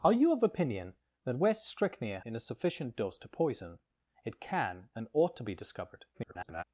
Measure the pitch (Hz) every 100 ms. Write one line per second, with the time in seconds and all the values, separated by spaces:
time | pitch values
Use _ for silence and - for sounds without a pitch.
0 | 170 233 320 285 226 - 151 98 90 -
1 | _ _ - 123 202 220 - - 196 -
2 | 113 95 117 113 - 123 180 - 131 117
3 | 98 - - - 160 117 87 87 _ _
4 | _ _ 113 - - 185 107 90 95 113
5 | 113 151 170 - 113 90 101 - 90 -
6 | - _ - - - - -